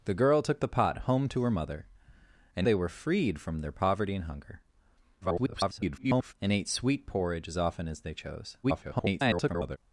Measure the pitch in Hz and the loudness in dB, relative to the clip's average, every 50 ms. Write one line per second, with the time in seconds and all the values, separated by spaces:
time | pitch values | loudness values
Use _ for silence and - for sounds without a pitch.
0 | _ - 98 87 127 139 147 151 - - 147 - - - - 127 110 87 - - | _ -4 0 4 4 6 6 4 4 0 0 0 -2 0 2 2 2 2 2 -2
1 | - - 127 131 139 131 - 127 123 120 113 85 76 69 73 76 - - - - | 0 0 2 2 0 0 -2 0 0 2 2 0 0 -2 -6 -10 -10 -16 -20 -20
2 | _ - - - - _ - - _ _ _ 90 92 120 110 92 87 85 - - | _ -20 -20 -20 -20 _ -20 -20 _ _ _ 2 4 4 4 4 2 -2 -4 -6
3 | - 151 175 208 170 107 82 73 - - 82 78 76 76 - - 92 92 98 98 | -2 0 2 2 2 0 0 -2 -4 -4 -4 -4 -4 -6 -2 0 2 2 2 2
4 | 107 95 98 98 82 82 80 71 - - - - _ _ _ _ _ _ _ _ | 0 -2 -2 -4 -4 -6 -8 -10 -12 -14 -18 -18 _ _ _ _ _ _ _ _
5 | _ _ _ _ - - 85 87 123 135 - - 98 95 - - 104 87 69 - | _ _ _ _ -2 -2 0 0 0 -2 0 0 -2 -2 0 -2 -4 -4 -4 -2
6 | - 131 123 127 - - - _ 98 98 104 101 87 - - - 120 131 143 139 | 0 2 2 2 2 -2 -10 _ 0 2 2 2 0 -2 -4 -2 0 0 0 0
7 | - - - 101 90 87 85 82 80 - 80 90 87 85 - - 85 80 78 - | -4 -4 -2 0 0 0 -2 -4 -6 -4 0 2 2 2 0 -2 -6 -6 -6 -6
8 | - 85 76 - - - 73 76 - - - _ - 135 139 - - - - 127 | -8 -10 -10 -8 -10 -10 -10 -10 -12 -14 -16 _ 0 0 0 0 -2 -4 -4 0
9 | - 101 95 - 135 123 110 - - 147 87 87 85 - - - _ _ | 0 0 0 2 2 2 2 2 0 0 0 -2 -4 -4 -6 -10 _ _